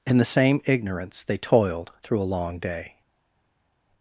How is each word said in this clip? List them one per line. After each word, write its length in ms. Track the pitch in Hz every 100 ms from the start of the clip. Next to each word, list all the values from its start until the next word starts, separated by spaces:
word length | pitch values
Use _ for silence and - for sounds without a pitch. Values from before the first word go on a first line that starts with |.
| -
In 100 | 127
the 80 |
same 360 | 117 143 131 139
ignorance 580 | - 131 101 90 92 -
they 140 | - 101
toiled 540 | - 123 98 85 85 _
through 200 | - 113
a 120 | 95
long 240 | 92 85 87
day. 380 | 92 85 80 _ _ _ _ _ _ _ _ _ _ _